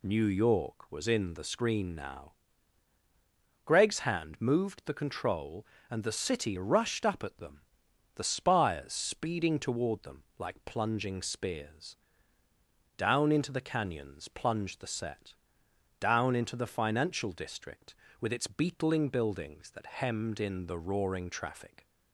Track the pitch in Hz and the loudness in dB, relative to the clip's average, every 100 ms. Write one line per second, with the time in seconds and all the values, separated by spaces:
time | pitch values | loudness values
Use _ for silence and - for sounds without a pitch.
0 | 95 110 104 98 117 101 71 _ - 73 | 0 2 2 4 4 4 2 _ -12 -6
1 | 104 113 92 80 - - 120 107 92 80 | 0 0 0 -6 -8 -2 0 0 -2 -6
2 | 69 67 71 _ _ _ _ _ _ _ | -10 -12 -16 _ _ _ _ _ _ _
3 | _ _ _ _ _ _ - 165 214 - | _ _ _ _ _ _ 4 6 6 4
4 | - 92 78 76 113 160 196 - - - | 0 -2 -4 -2 2 4 2 -6 -8 -4
5 | 147 - 120 85 71 87 - - _ 113 | -6 -2 0 0 -4 -12 -16 -20 _ -4
6 | 107 - - 254 - 92 95 196 214 - | -4 -4 -2 -2 -2 -4 2 2 2 0
7 | 220 190 104 - 82 71 _ _ _ _ | 0 0 -8 -10 -16 -16 _ _ _ _
8 | _ - - - - 185 131 80 - - | _ -6 -4 2 6 6 6 2 -6 -6
9 | - - 160 175 165 151 139 120 120 107 | -6 -4 -4 0 2 2 0 0 0 0
10 | - 65 _ - 90 - - 117 110 110 | -6 -18 _ -8 -8 -8 -8 -2 0 0
11 | 98 95 - - 98 80 73 76 - - | -2 -4 -6 -4 -4 -4 -10 -16 -20 -20
12 | _ _ _ _ _ _ _ _ _ - | _ _ _ _ _ _ _ _ _ 0
13 | 95 135 151 151 143 127 - 123 101 78 | 4 4 6 4 2 -6 -4 -2 -2 -6
14 | 69 71 - - 123 110 98 - - - | -12 -16 -16 -2 0 2 -2 -6 -10 -8
15 | 85 69 - - _ _ _ _ _ _ | -8 -10 -20 -20 _ _ _ _ _ _
16 | 101 117 127 120 113 120 117 - 110 110 | 4 4 4 2 0 -4 -4 0 2 2
17 | 143 - 110 82 78 - - - - - | 0 0 -6 -6 -10 -8 -12 -16 -20 -20
18 | - - 113 98 - - 175 - 160 160 | -20 -6 -4 -4 -6 -2 -2 0 2 2
19 | 147 131 113 90 76 76 - - - - | 2 2 0 -2 -8 -12 -18 -18 -14 -4
20 | 131 110 113 104 104 92 87 85 85 101 | -2 0 -2 -2 -2 -2 -4 -4 0 0
21 | 95 92 90 - 73 - - - _ _ | 2 0 -4 -6 -8 -8 -18 -20 _ _
22 | _ | _